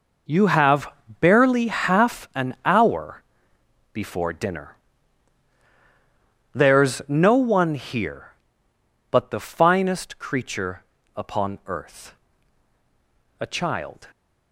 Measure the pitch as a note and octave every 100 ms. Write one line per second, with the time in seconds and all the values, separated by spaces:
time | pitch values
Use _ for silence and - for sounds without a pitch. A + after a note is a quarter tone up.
0 | _ _ - D#3+ G#3 D#3 C#3+ C#3+ - _
1 | _ - E3 G#3+ C4 B3 A#3 - - F#3
2 | A#3+ - - C3+ B2+ - D3 G3 A3+ E2+
3 | D#2 - _ _ _ _ _ _ _ A2
4 | G2 F#2 E2+ E2 G#2 E2 C#2 _ _ _
5 | _ _ _ _ _ _ _ _ _ _
6 | _ _ _ _ _ A#2+ C#3 C3+ C#3 -
7 | - C#3+ F#3 B3+ B3 G3 E3+ C#3+ - B2
8 | E2+ C2+ - _ _ _ _ _ _ _
9 | _ B2 - G#2+ - - E3 F#3 F#3 F#3
10 | - - - C3+ - - F#2 F#2 _ _
11 | _ - - G#2+ G2 G2 - E2+ - -
12 | - _ _ _ _ _ _ _ _ _
13 | _ _ _ _ A#2 - F3 G#2 C#2+ -
14 | - _ _ _ _